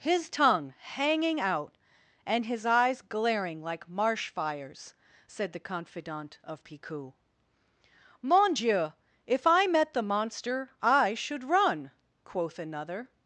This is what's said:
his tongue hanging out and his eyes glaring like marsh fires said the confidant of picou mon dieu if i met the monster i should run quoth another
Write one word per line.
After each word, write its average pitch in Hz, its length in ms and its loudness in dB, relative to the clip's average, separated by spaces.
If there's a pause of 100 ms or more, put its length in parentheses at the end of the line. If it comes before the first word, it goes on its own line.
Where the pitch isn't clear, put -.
his 330 300 0
tongue 180 480 2
hanging 311 600 -2
out 180 380 -2 (480)
and 226 220 -2
his 226 180 -6
eyes 247 380 2
glaring 214 580 -2
like 165 260 -8
marsh 214 440 -2
fires 147 640 -8 (320)
said 190 260 -6
the 175 60 -10
confidant 160 840 -10
of 156 220 -14
picou 143 520 -12 (1040)
mon 359 320 6
dieu 208 420 2 (320)
if 254 220 2
i 359 180 6
met 320 300 2
the 240 80 0
monster 226 680 -4 (140)
i 233 320 4
should 269 280 -6
run 262 460 0 (360)
quoth 170 340 -6
another 160 500 -8 (160)